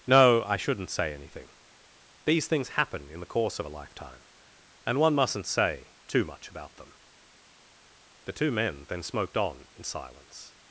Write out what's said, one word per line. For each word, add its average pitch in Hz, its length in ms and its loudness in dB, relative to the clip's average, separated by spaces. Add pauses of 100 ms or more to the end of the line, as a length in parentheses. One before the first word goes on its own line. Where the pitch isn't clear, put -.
"No, 127 360 8
I 101 140 0
shouldn't 98 320 -2
say 80 240 -2
anything. 71 360 -14 (760)
These 156 220 2
things 139 220 -2
happen 82 400 -4
in 80 100 -12
the 87 60 -8
course 113 340 -2
of 82 60 -4
a 73 40 -10
lifetime, 73 560 -14 (600)
and 127 140 0
one 156 160 4
mustn't 123 300 0
say 85 480 -2 (140)
too 120 180 2
much 73 240 -16
about 73 260 -14
them." - 200 -20 (1300)
The 98 80 -10
two 156 180 -2
men 95 380 -4
then 90 140 -6
smoked 104 340 -4
on 80 380 -4
in - 80 -18
silence. - 680 -12 (160)